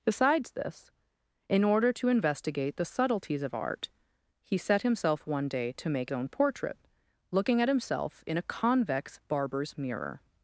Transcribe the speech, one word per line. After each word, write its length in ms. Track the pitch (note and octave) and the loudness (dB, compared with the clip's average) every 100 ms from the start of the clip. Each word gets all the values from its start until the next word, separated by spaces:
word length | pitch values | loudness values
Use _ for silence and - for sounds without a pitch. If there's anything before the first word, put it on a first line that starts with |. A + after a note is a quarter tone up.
Besides 480 | - - C4 D#4 A#3+ | -2 2 2 2 -2
this, 400 | - - - - _ _ _ _ _ - | -6 -8 -8 -20 _ _ _ _ _ 0
in 160 | G3 | 2
order 300 | G#3 G#3+ A#3+ | 4 4 2
to 140 | A#3+ B3 | 2 2
investigate 720 | B3 D#3+ D3 - C#3+ C#3 - | 4 2 0 -4 -2 -4 -2
the 80 | |
subtleties 580 | F3 - B3+ G#3+ - D3 | -4 0 0 0 -2 -4
of 100 | C#3 | -2
art, 360 | A2+ C#2+ - - _ _ _ _ _ | -4 -4 -6 -10 _ _ _ _ _
he 160 | _ F#3 | _ -2
set 260 | - G3+ | 2 2
himself 440 | B3 A#3 E3 D#3 - | 2 0 0 0 -2
one 220 | C#3+ C#3 | -2 -2
day 240 | C3 A#2+ | -2 -4
to 160 | - E3+ | -4 -2
make 220 | C#3 B2+ | -2 -2
own 160 | C3 C3 | -4 -4
portrait, 500 | - C#4+ - - - _ _ _ _ _ | 2 0 2 -8 -8 _ _ _ _ _
looking 300 | F#3 G#3 A#3+ | 0 2 2
at 60 | A#3+ | 4
himself 560 | C#4 - C#3 D3 - - | 2 0 -4 -4 -8 -4
in 100 | E3 | -4
a 40 | |
convex 800 | - - A#3 B3+ F3+ C3 - - _ | -4 -2 2 2 2 -2 -4 -20 _
barber's 500 | D3 C#3 C3+ D3 - | -2 0 -2 -6 -6
mirror. 440 | C3 A2+ C#2+ - _ _ | -4 -4 -6 -10 _ _